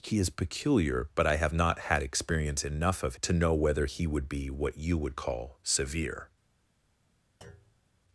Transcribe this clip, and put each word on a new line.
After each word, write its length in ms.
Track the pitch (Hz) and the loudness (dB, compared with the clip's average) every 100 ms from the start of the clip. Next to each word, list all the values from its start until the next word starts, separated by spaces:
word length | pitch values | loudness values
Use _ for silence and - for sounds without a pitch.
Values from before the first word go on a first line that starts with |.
"He 140 | - 107 | 0 2
is 120 | 90 | 2
peculiar, 800 | - - - 147 131 76 62 - | 0 -6 -2 2 4 4 0 -2
but 120 | - 78 | 2 2
I 80 | |
have 180 | 76 78 | 4 2
not 260 | 82 85 - | 4 2 2
had 240 | - 76 | 0 0
experience 600 | 67 - - 80 76 71 | 0 -4 0 0 0 -2
enough 400 | 71 73 85 95 | -4 0 0 0
of 140 | 69 - | -4 -4
to 120 | - | 0
know 200 | 87 82 | 2 4
whether 320 | 80 76 73 | 4 2 2
he 220 | 71 - 85 | -2 -2 -2
would 220 | 73 67 | -2 -2
be 220 | 71 67 | -6 -6
what 280 | 69 73 71 | -4 -4 -2
you 200 | 80 85 | -2 0
would 180 | 69 - | -2 -4
call 420 | - 60 60 - | -4 -4 -8 -10
severe." 680 | - - 67 80 67 - - _ _ _ _ _ _ _ _ _ _ _ - - _ _ _ _ _ | -2 -2 0 -2 -4 -6 -14 _ _ _ _ _ _ _ _ _ _ _ -20 -20 _ _ _ _ _